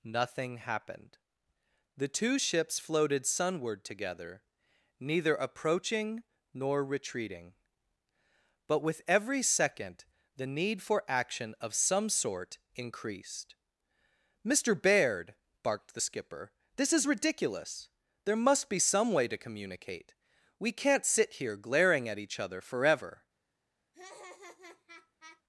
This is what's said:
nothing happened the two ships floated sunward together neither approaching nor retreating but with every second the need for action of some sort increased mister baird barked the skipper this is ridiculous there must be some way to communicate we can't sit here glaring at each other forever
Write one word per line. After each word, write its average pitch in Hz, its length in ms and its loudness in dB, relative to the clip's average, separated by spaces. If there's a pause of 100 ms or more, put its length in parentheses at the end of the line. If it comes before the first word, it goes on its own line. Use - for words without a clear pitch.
nothing 123 540 -4
happened - 600 -8 (760)
the 139 120 -2
two 240 320 0
ships - 400 0
floated 147 500 0
sunward 135 580 -2
together 90 600 -8 (560)
neither 156 340 2
approaching 214 880 -2 (320)
nor 139 320 0
retreating 104 680 -6 (1120)
but 151 140 4
with 156 260 -2
every 220 340 2
second 104 640 0 (300)
the 135 100 -6
need 180 380 -2
for 208 240 2
action 123 520 -2
of 110 140 -8
some 208 360 2
sort 92 500 -4 (160)
increased - 800 -10 (880)
mister 233 320 2
baird 120 580 4 (300)
barked 107 320 -4
the 113 60 -4
skipper 95 520 -8 (240)
this 269 160 2
is 311 160 4
ridiculous 196 800 -2 (380)
there 208 100 2
must 262 320 4
be 185 120 -2
some 214 340 4
way 123 160 4
to 110 80 -4
communicate 98 760 -10 (460)
we 220 140 -2
can't 277 320 2
sit - 280 2
here 110 220 -4
glaring 131 540 2
at 104 80 -4
each 101 200 -8
other 92 220 -6
forever 127 640 2 (2250)